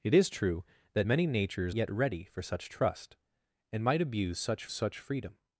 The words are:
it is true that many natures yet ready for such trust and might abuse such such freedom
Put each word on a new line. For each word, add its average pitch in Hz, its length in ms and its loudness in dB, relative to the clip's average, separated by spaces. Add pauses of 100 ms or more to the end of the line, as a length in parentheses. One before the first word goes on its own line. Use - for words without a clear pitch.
it 110 100 4
is 180 160 8
true 87 360 0 (280)
that 104 140 2
many 151 220 4
natures 98 480 0
yet 110 180 -2
ready 101 320 -2
for - 180 -10
such - 280 -6
trust - 460 -2 (560)
and 110 120 -4
might 147 180 2
abuse 101 360 -2
such - 340 -4
such - 300 -4
freedom 123 380 -8 (220)